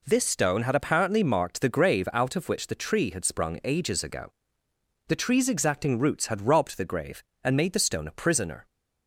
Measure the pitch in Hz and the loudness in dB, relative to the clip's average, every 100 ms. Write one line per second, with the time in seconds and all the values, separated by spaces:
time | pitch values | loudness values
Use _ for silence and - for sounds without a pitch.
0 | - 240 - - 95 98 120 139 - 165 | 2 0 0 0 2 2 0 -2 2 2
1 | 185 220 170 98 87 - 131 - 185 107 | 2 2 2 2 0 0 0 4 4 4
2 | 90 117 127 180 - - - 110 - 220 | 0 0 -2 -2 -4 -4 -4 -8 -2 0
3 | 123 90 - - 82 85 120 156 160 87 | 0 -2 -4 -2 -2 -2 -2 -2 -2 -4
4 | 73 64 - _ _ _ _ _ _ _ | -4 -10 -12 _ _ _ _ _ _ _
5 | - 165 - 254 254 185 156 143 151 117 | -4 -2 2 2 2 0 0 0 -2 2
6 | 143 - - 107 101 156 - - 92 87 | 0 0 -4 -2 4 4 2 -6 -6 -6
7 | 71 - _ _ 127 135 180 - - 82 | -8 -14 _ _ 0 2 0 0 -2 -2
8 | 78 - 165 160 87 71 - _ _ _ | -6 -2 0 0 -2 -8 -16 _ _ _